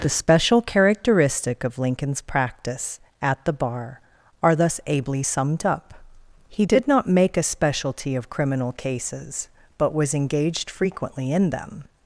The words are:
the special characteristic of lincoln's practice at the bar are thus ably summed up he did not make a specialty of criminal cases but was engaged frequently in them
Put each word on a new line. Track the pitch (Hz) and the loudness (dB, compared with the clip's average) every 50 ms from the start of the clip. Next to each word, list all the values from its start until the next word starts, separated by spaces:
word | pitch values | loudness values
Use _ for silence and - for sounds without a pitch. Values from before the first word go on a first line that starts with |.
the | - 143 | -2 -2
special | - - - - 165 165 - - 240 240 233 | -2 0 4 4 4 4 6 4 2 2 2
characteristic | - - 202 190 196 208 - - 247 220 185 147 135 - - - 123 123 _ - | 2 4 4 4 4 4 2 2 2 4 4 4 4 2 -2 -4 -4 -4 _ -4
of | 123 - | -6 -4
lincoln's | 131 127 127 127 - 143 139 139 - | -2 -2 -2 -2 -2 -2 -4 -4 -6
practice | - - - 139 131 123 - _ - 120 123 123 - - - - - _ _ _ | -6 -2 -2 -2 -2 -2 -6 _ -8 -8 -8 -6 -8 -10 -10 -14 -18 _ _ _
at | - 139 135 _ _ | -2 -2 -2 _ _
the | 165 156 | -4 -2
bar | 135 143 120 117 120 117 117 123 - _ _ _ _ _ _ _ _ | -2 -4 -4 -4 -6 -10 -12 -14 -18 _ _ _ _ _ _ _ _
are | - 170 165 | 2 2 4
thus | 151 170 165 - - - | 4 2 2 0 -4 -4
ably | - 151 139 120 135 135 135 | -2 -2 -2 -2 -2 -4 -4
summed | 135 - - 143 135 143 156 165 - | -4 -2 -2 -2 0 0 -2 0 0
up | 196 147 156 _ _ - - - - - - - - - - _ _ | -2 -2 -2 _ _ -20 -20 -20 -20 -20 -20 -20 -20 -20 -20 _ _
he | - - | -2 -2
did | 208 175 233 - - | 2 4 4 4 4
not | 285 277 254 - - | 4 2 2 4 4
make | 180 180 185 180 - 175 | 4 4 4 4 2 -2
a | |
specialty | 160 - - - 165 147 139 - - 139 127 - - 139 131 | -2 -2 -2 0 0 0 0 -2 -6 -6 -6 -6 -6 -4 -4
of | 127 117 _ | -4 -6 _
criminal | - - 147 139 135 131 123 123 | -4 -2 -2 -2 0 -2 -4 -4
cases | 120 - - 135 131 120 - - - 135 139 - - - - _ _ _ - _ _ - | -6 -6 -6 -6 -6 -4 -6 -8 -10 -12 -12 -12 -12 -12 -12 _ _ _ -20 _ _ 0
but | 147 139 151 | 0 0 2
was | 156 151 143 | 0 0 0
engaged | - 143 139 135 156 147 147 165 165 - - - | 0 -2 0 0 0 0 0 0 -2 -4 -8 -10
frequently | - - 190 190 - - - - - - 131 131 | -4 -2 -2 -2 -2 -6 -8 -8 -6 -6 -4 0
in | 147 185 202 165 | 2 2 2 2
them | - - - - - - - - _ _ _ | 0 -4 -8 -12 -14 -16 -18 -20 _ _ _